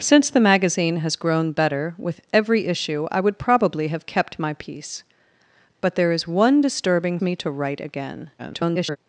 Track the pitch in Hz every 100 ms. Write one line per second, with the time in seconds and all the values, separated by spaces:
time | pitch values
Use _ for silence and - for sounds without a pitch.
0 | - 294 285 254 208 190 180 190 170 170
1 | 160 - 170 160 160 151 156 143 160 170
2 | 175 - _ 214 214 226 175 175 - 147
3 | 160 190 196 202 - 247 196 156 156 160
4 | - 196 - - 156 151 - 143 - -
5 | _ _ _ _ _ _ _ _ 185 -
6 | 170 165 - 170 233 285 277 - 190 175
7 | 175 175 180 180 160 143 139 143 151 139
8 | 135 - 151 _ 123 - 170 170 170 147